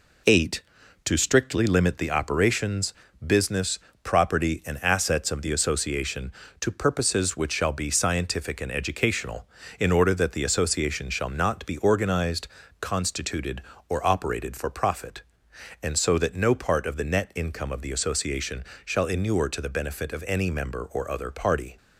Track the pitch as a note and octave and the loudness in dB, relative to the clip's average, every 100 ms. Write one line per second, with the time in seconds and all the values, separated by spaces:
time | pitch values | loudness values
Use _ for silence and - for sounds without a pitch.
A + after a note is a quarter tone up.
0 | _ _ - G2+ D#2 - _ _ - _ | _ _ 6 6 4 -6 _ _ -20 _
1 | - F2 - C3 B2+ A2 A2+ F#2 F2 - | 0 0 6 4 4 0 4 6 4 2
2 | D#2+ D2+ D2 D2 G#2+ - G#2+ G2+ F#2+ - | -2 -2 0 4 4 2 -2 -2 -4 -8
3 | _ _ D#2+ G2+ G2+ G2 F#2 - - _ | _ _ 4 4 4 -2 -2 -6 -10 _
4 | - F2 F2 E2 E2 D#2 - D2+ F2+ F#2+ | 2 4 4 2 0 -2 -6 -4 0 2
5 | - D#2 - D2 D#2 D2 - C#2+ D2+ C#2+ | 2 0 0 -4 -2 0 0 0 -2 -4
6 | C2+ C2+ C2 - - _ - - C#3+ C#3 | -4 -6 -10 -12 -20 _ -6 0 0 0
7 | - G2 F2+ - D#2+ - D#2+ D2 D2 - | 0 0 -2 -2 -4 0 -2 -2 -2 0
8 | F2+ F2 F2 E2 - - C2 C2+ D2 - | 2 0 -2 -4 -6 -8 -6 -4 -6 -2
9 | A#2 - A#1 A1+ - - - - F#2 F2 | -2 -2 -6 -10 -14 -20 -20 -2 4 6
10 | F2+ F#2 E2 - C2+ - E2+ - D2 - | 6 4 0 0 -2 0 0 0 -2 -4
11 | C2+ - B1+ C#2 F#2 - - D#2 G2+ G#2+ | -6 -4 -4 0 -2 -2 -8 0 2 4
12 | G2+ F#2 E2+ E2 - - - _ - G2 | 2 2 0 -2 -8 -18 -20 _ -4 -2
13 | F2+ - - D#2+ C#2 B1+ - - _ E2 | -2 -4 -6 -4 -6 -8 -12 -20 _ -2
14 | F#2 F#2 C2+ A#1 C#2 - D2+ - G2+ F2 | 2 0 0 -4 -6 -6 -8 -2 -2 -2
15 | - - _ _ _ - - - D#2+ D2+ | -10 -16 _ _ _ -20 -20 -8 -4 0
16 | - E2+ E2 F#2 G#2+ B2 - D#2 D#2+ D2 | 2 4 2 2 2 2 2 0 0 -4
17 | D2 F2+ - E2+ E2 - C#2 C#2 C#2 C2 | 0 0 -2 -6 -6 -4 -6 -6 -6 -4
18 | - C#2+ D2+ C2+ - C2 - - - - | -2 -2 -2 -4 -6 -8 -12 -16 -4 -2
19 | E2 F2+ G#2+ G2+ C#2+ - C#2+ D2+ C#2+ - | 0 0 2 2 0 -2 -4 -4 -4 -6
20 | D#2 D#2 F2+ F#2+ F#2+ D2+ C2+ C2 A#1+ C2+ | -6 -6 -2 0 0 -2 -4 -6 -6 -6
21 | C2+ C2 B1+ - G#2 D2+ B1+ - _ | -4 -6 -6 -2 2 2 0 -16 _